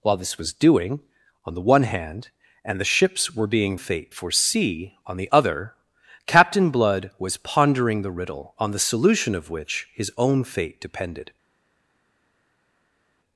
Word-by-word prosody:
While 105 -2 +1
this 90 -1 -6
was 80 -1 -6
doing 145 - +3 0.5
on 80 - -10
the 90 - -8
one 135 +8 +5
hand 95 -10 -7 0.4
and 100 -3 -5
the 100 - -3
ships 190 - +2
were 110 -1 -2
being 100 -4 -1
fate - - -7
for - - -10
sea 90 +4 +1
on 90 - -10
the 95 +1 -8
other, - - +2 0.5
Captain 175 +3 +6
Blood 100 -7 0
was 95 0 -5
pondering 125 -3 +1
the 100 -1 -7
riddle 85 -5 -11
on 110 -2 -3
the 100 - -6
solution 125 - +2
of 80 -4 -8
which 80 -2 -6
his 105 -2 -6
own 130 +2 +1
fate - - -7
depended. - - -11
105 Hz, 155 wpm, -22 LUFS, 90-135 Hz, 0.5 s, Captain